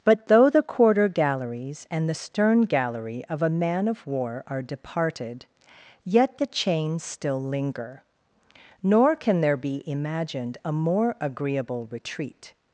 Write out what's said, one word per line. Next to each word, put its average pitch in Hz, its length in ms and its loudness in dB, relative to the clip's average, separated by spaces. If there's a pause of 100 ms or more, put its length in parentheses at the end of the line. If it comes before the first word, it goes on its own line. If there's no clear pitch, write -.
But 220 240 4
though 233 220 8
the 294 140 4
quarter 208 440 4
galleries 135 840 -2
and 160 180 0
the 156 60 -2
stern 220 460 2
gallery 120 680 -2
of 156 140 -2
a 160 60 2
man 170 380 0
of 226 200 -6
war 127 400 -4
are 135 140 -6
departed, 127 840 -6 (580)
yet 240 360 2
the 285 100 -2
chains 160 560 -2
still 135 380 -6
linger; 135 600 -6 (800)
nor 233 320 4
can 196 240 0
there 147 160 2
be 139 320 -6
imagined 147 800 -6
a 160 80 -4
more 180 480 0
agreeable 135 680 -4
retreat. - 640 -12 (200)